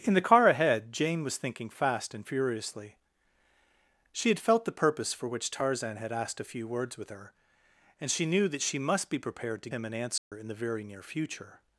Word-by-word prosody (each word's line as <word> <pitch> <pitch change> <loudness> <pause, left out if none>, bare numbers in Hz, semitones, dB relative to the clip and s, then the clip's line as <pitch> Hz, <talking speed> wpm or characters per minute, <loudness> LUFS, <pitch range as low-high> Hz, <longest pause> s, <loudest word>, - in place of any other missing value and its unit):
In 215 - +3
the 185 - +7
car 230 +3 +9
ahead, 115 -8 +4
Jane 155 +6 0
was 130 -2 -2
thinking 120 -4 -7
fast 130 -1 -1
and 105 -2 -11
furiously. 110 -5 -4 1.1
She 235 - +1
had 215 - +4
felt 230 0 +4
the - - -2
purpose 155 -1 +1
for 125 - -7
which 120 -1 -3
Tarzan 125 -5 -2
had 110 +1 -8
asked 115 -1 -4
a - - -7
few 115 -3 -8
words 120 +1 -5
with - - -12
her, 100 -2 -16 0.7
and - - -6
she 170 - +2
knew 190 +5 +3
that 145 -6 -3
she 145 - +1
must 195 +8 0
be - - -2
prepared 110 -6 -7
to - - -10
him 125 -4 -6
an 110 0 -7
answer 115 -3 -4
in 110 0 -13
the 110 - -8
very 115 -1 -4
near 100 -2 -15
future. 155 -1 -7
120 Hz, 215 wpm, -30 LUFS, 110-155 Hz, 1.1 s, car